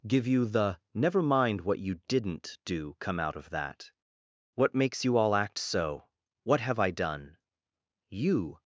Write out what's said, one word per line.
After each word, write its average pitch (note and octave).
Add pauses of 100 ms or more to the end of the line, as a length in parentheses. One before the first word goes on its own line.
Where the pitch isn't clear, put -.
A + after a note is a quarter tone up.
"Give B2
you B2+
the" G#2 (140)
"Never F3
mind C3
what F#2+
you F#2+
didn't G2
do D2+
come F2+
out D#2
of D2+
that! C#2+ (640)
What C3
makes C3
you B2
all G#2+
act G#2
so? D#2 (360)
What C3+
have A#2
I F#2+
done?" D#2 (720)
"You? G#2 (180)